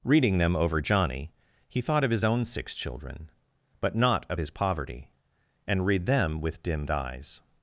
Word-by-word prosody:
Reading 125 - +5
them 85 +1 +3
over 80 -1 +1
Johnny, 70 +1 +1 0.4
he - - -2
thought 150 +4 +1
of 135 - +3
his 115 -1 +2
own 115 +2 +2
six 120 0 -3
children, 80 0 -8 0.5
but - - -1
not 120 0 +3
of 90 - -3
his 80 -3 -3
poverty, 75 -8 -4 0.6
and 95 -2 +1
read 95 -3 +2
them 80 - +2
with 80 +1 -5
dimmed 80 -3 -3
eyes. 70 -2 -4
90 Hz, 175 wpm, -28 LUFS, 80-115 Hz, 0.6 s, Reading